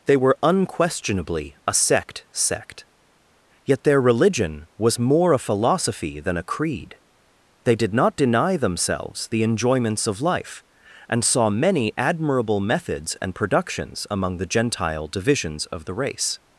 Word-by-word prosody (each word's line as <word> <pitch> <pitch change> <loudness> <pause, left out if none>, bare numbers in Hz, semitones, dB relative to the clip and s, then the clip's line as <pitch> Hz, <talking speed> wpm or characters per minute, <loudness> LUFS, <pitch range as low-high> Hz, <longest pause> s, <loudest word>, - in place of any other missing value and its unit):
They 140 - +6
were 130 0 +4
unquestionably 130 - 0
a - - +1
sect - - +3
sect, - - -2 0.8
yet 140 0 +1
their 140 -2 +5
religion 115 - +2
was 115 +2 +2
more 150 +9 +4
a - - +6
philosophy 100 - -1
than 85 +4 -3
a 85 - -5
creed; 150 - -6 0.7
they 120 -2 +5
did 115 -3 -2
not 205 - +2
deny 140 +7 +2
themselves 90 - -2
the 110 0 -1
enjoyments 115 -1 +1
of 110 -4 -3
life, - - -3 0.4
and 115 +1 -1
saw 110 0 +4
many 125 - +1
admirable 135 -10 0
methods 80 -5 -3
and 95 -2 -6
productions - - -2
among 95 -3 -3
the 95 -2 -6
Gentile 80 -10 -1
divisions 90 - -1
of - - -11
the - - -9
race. - - -2
115 Hz, 140 wpm, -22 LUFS, 95-140 Hz, 0.8 s, They